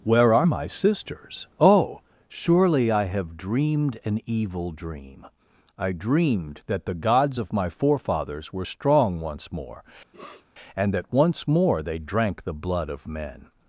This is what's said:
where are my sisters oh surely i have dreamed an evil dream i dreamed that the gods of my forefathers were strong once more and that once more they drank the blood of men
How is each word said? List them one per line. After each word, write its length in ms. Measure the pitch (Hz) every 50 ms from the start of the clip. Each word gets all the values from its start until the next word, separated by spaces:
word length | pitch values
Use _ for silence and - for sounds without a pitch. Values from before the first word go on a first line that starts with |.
| _
where 300 | 107 110 120 120 113 110
are 140 | 123 160
my 240 | 180 117 76 73 87
sisters 800 | - - - 208 214 - - - - - - - - - - _ _ -
oh 440 | 147 185 208 190 123 - - - _ _ _ _ _ _
surely 600 | - - - 165 170 175 190 180 160 135 120 113
i 180 | 110 107 101
have 300 | 90 90 101 92 82 82
dreamed 640 | 78 92 95 113 131 147 151 151 147 147 143 113 - _
an 160 | 110 104 110 -
evil 440 | - 113 113 110 98 90 90 87 87
dream 560 | 80 76 85 82 80 71 67 67 65 64 - - _ _ _ _ _ _ _ _ _
i 140 | - 95 95
dreamed 720 | 95 82 87 113 139 165 175 151 117 95 80 76 73 - _
that 180 | - 107 87 _
the 100 | - 90
gods 460 | 82 80 110 117 131 143 147 131
of 160 | 123 104 - -
my 160 | 104 92 87
forefathers 840 | - _ 139 143 147 135 _ - 90 78 73 69 73 76 82 -
were 140 | - 92
strong 580 | 92 - - _ - 139 147 151 127 101 90 82
once 320 | 82 80 76 76 - -
more 320 | - 80 67 60 57 - _ - - - - _ _ - - - - - _ _ _ - - - -
and 180 | 95 101 101 95
that 180 | 92 - _
once 360 | 120 127 156 175 165 - -
more 340 | - 147 170 185 175 107 80
they 160 | 78 82 80
drank 460 | 82 80 76 92 110 113 104 85 - -
the 100 | 87 80
blood 380 | 76 82 90 90 87 80 73
of 160 | 73 71 _
men 420 | - 78 78 76 71 64 - - - _ _ _